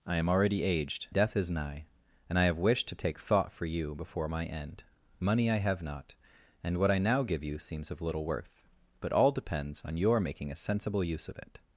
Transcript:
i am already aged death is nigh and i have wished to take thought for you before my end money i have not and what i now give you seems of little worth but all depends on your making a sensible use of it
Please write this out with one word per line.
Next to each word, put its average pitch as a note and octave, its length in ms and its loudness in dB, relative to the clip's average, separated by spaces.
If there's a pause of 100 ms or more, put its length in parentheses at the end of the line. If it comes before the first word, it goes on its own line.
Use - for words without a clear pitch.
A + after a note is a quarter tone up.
i F2 120 0
am E2 120 2
already G2 340 4
aged D#2+ 460 0
death G#2+ 280 2
is F2 140 0
nigh D2+ 360 -4 (420)
and F2+ 80 0
i F2+ 80 6
have E2+ 140 2
wished G#2+ 300 2
to - 80 -10
take D#2+ 220 -4
thought - 340 2
for - 120 -6
you D#2+ 300 -2
before D#2+ 320 -6
my D#2+ 180 -4
end D2 380 -8 (380)
money A2+ 280 2
i A2 100 2
have G2 240 0
not C#2+ 340 -8 (480)
and F2 140 0
what G2 120 6
i F#2+ 80 4
now A#2 240 2
give D#2+ 220 -2
you D2 140 -4
seems D2+ 340 -6
of D#2 80 -8
little D#2+ 240 -2
worth - 420 -6 (320)
but - 140 -4
all B2 180 6
depends D2 540 -4
on D#2+ 120 -4
your A2 220 4
making D2 320 -4
a - 60 -8
sensible G#2 480 -2
use E2 240 -4
of - 100 -12
it - 220 -18 (160)